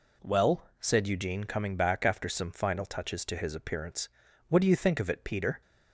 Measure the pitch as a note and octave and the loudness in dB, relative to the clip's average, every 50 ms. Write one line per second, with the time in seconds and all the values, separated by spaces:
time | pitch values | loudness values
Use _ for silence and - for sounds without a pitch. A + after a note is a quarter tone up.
0 | _ _ _ _ - F#2+ G2+ G2 G2+ C3 F3 - - _ _ _ - - - A2+ | _ _ _ _ -6 2 4 6 6 6 4 2 -4 _ _ _ -2 2 2 2
1 | G2 G2+ G2 F2+ G2+ F#2 F2+ G2+ G#2 - - G#2+ G#2 G2 F#2+ F2+ F2+ F2+ F#2 - | 2 2 -2 -2 -2 -4 -4 -4 -6 -4 -4 -2 -2 -2 0 2 2 2 2 2
2 | - - G2+ - - E2+ - - F#2+ F2 - - - G2 F2+ F#2+ G2 - - - | 2 0 0 0 -6 -6 -4 -4 -6 -6 -4 -2 -2 -2 -2 -2 -4 -6 -6 -8
3 | - - - F2+ - - F2+ E2+ - D#2+ D2+ D#2 _ - - D#2+ D2+ - - - | -6 -6 -6 -6 -6 -6 -6 -4 -4 -6 -6 -8 _ -6 -6 -6 -6 -8 -8 -8
4 | - - _ _ _ _ _ _ _ _ D#3 F#3 F#3+ F#3+ F3+ - - F#3+ D#3+ - | -10 -10 _ _ _ _ _ _ _ _ 2 2 4 4 2 4 4 0 2 2
5 | G#2 F2 - - _ - A2 G2 F2+ A2+ D#3 - _ _ _ _ _ _ | 0 -2 -2 -4 _ -6 -4 -2 -2 -2 -4 -4 _ _ _ _ _ _